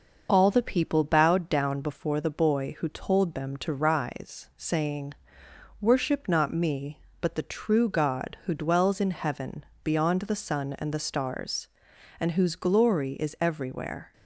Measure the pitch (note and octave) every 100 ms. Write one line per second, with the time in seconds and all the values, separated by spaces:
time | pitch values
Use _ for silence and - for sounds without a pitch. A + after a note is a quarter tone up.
0 | _ _ - F#3+ G3 A#3+ - F3 D#3+ D#3
1 | D3+ D#3 D#3+ F#3 E3 D3 C#3 C#3+ C#3+ -
2 | D#3 D3 D#3+ D3 D#3+ C#3 C#3 C#3+ D#3+ -
3 | - G3 F#3 C#3+ C3+ C3+ - C3+ D#3 D3+
4 | B2 - - - - _ - E3 D3+ D3
5 | C#3+ - _ - - - - - G#3 B3+
6 | - C#4+ - E3+ D3+ E3 E3+ C#3 C#3+ D#3
7 | - _ E3+ - D3 - - A3 A#3 E3+
8 | D3 B2+ - - - D3+ D3+ F3 F#3+ G3
9 | G3 F3+ D#3 C#3 C3 D3+ - - D#3+ D#3
10 | D#3+ F#3 G3+ G#3 - D3 C#3 - D3+ D3+
11 | - D3 C3 - - - - _ _ -
12 | - - E3+ E3 F3+ E3 F3+ G3+ A#3+ F3+
13 | C3+ C3+ D3+ - E3+ D#3 C3 - - -
14 | D#3+ _